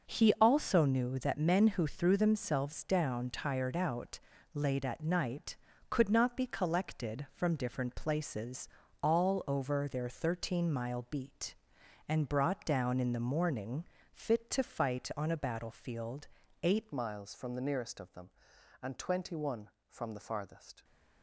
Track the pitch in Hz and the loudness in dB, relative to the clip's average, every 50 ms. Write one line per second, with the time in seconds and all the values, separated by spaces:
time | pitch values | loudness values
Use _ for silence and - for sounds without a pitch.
0 | _ - - - 226 220 - - 220 233 269 302 - - - 175 151 139 131 131 | _ -10 0 4 6 6 8 8 6 6 6 4 2 4 4 4 6 6 2 2
1 | 123 123 131 131 - 139 127 - 151 165 180 196 214 220 - - 165 143 - - | 0 0 -2 -2 -2 -2 0 2 2 4 6 6 4 4 4 2 0 0 0 2
2 | 175 175 196 180 214 214 214 - - - 156 135 139 147 - - - - 185 180 | 4 4 4 6 4 2 2 0 0 0 0 0 0 -2 -6 -12 -2 0 2 2
3 | 160 135 123 120 123 127 - - - 151 135 131 131 127 127 170 185 151 120 123 | 2 0 0 -2 -4 -4 -6 -4 -4 -2 0 0 -2 -2 -2 -2 -2 -2 -2 -4
4 | - - - - - - - - - _ - 147 147 143 135 135 135 131 113 - | -8 -10 -14 -18 -18 -20 -20 -20 -20 _ -4 -2 0 0 0 0 0 -2 -4 -4
5 | 151 156 180 180 147 117 123 156 - - - - - - - - - - - - | -2 0 0 0 0 -2 -4 -8 -10 -12 -14 -14 -20 -20 -20 -20 -10 -2 2 2
6 | 233 190 208 226 240 247 - - 254 - - - 190 165 165 180 190 - - - | 4 4 4 4 4 2 0 -4 -6 -6 -2 -2 0 0 0 0 -2 -2 -8 -8
7 | 127 107 110 131 143 - _ - 180 170 170 139 127 123 - - 123 123 - - | -6 -6 -6 -6 -10 -12 _ -2 0 0 0 0 -2 -4 -2 -4 -4 -4 -4 -4
8 | - 160 151 151 147 - - 107 113 123 127 - - - - - - _ - - | -2 -2 -2 -2 -2 -4 -6 -6 -6 -6 -8 -12 -12 -16 -18 -20 -20 _ -10 -2
9 | - 151 160 170 180 190 196 190 - - 139 139 131 135 147 143 143 139 - 127 | 0 2 4 4 4 2 0 0 -2 -2 -2 -2 0 0 0 0 0 -2 -2 -2
10 | 123 123 - - - 165 180 175 - - 180 175 170 170 147 131 123 123 123 123 | -4 -4 -4 -2 0 0 0 -2 -4 -2 0 0 2 2 0 0 -2 -2 -4 -4
11 | 120 _ - 139 131 - _ _ - - - _ _ _ _ _ - - - - | -4 _ -6 -6 -6 -8 _ _ -12 -12 -12 _ _ _ _ _ -20 -20 -20 -18
12 | - - 156 156 151 135 147 143 139 160 196 - - - 147 131 123 123 127 131 | -6 -2 0 0 2 2 2 2 2 2 0 -2 0 0 2 2 2 2 2 2
13 | 127 123 120 117 117 123 135 160 180 170 143 113 98 110 123 156 170 - _ - | 2 2 0 0 0 0 0 2 2 2 0 -2 -4 -4 -6 -6 -6 -8 _ -20
14 | - _ _ - - - 226 226 - _ - - 254 - - - 143 131 127 127 | -20 _ _ -14 0 0 0 0 2 _ -4 -4 -4 -4 -2 0 0 0 0 -4
15 | - - - 147 151 160 165 151 - 127 117 113 117 113 - - - 127 117 117 | -6 -6 -4 -2 0 0 0 0 -2 -4 -4 -4 -6 -8 -12 -10 -10 -8 -6 -4
16 | 113 113 127 147 - - - - - _ _ _ - 170 196 220 - - 151 135 | -4 -6 -6 -8 -12 -16 -20 -20 -20 _ _ _ 2 2 2 2 0 -4 -4 -4
17 | 120 110 104 104 101 - - - - 123 123 127 131 143 143 131 117 - - - | -4 -4 -4 -8 -10 -12 -12 -8 -8 -6 -4 -2 -2 -2 -2 -2 -4 -6 -10 -12
18 | 95 - _ 90 90 - _ _ _ - - - - - - _ - 131 131 - | -14 -14 _ -16 -16 -16 _ _ _ -20 -20 -20 -20 -20 -18 _ -10 -10 -10 -8
19 | - - 180 185 175 - 175 156 151 143 123 110 104 - _ _ _ _ - - | -2 -2 -2 -2 -2 -6 -6 -4 -4 -4 -4 -6 -10 -16 _ _ _ _ -10 -8
20 | 113 113 107 104 - - 113 104 98 98 95 - - - - - _ _ _ _ | -8 -6 -6 -10 -6 -4 -4 -4 -4 -8 -14 -20 -20 -20 -20 -20 _ _ _ _
21 | _ _ _ _ | _ _ _ _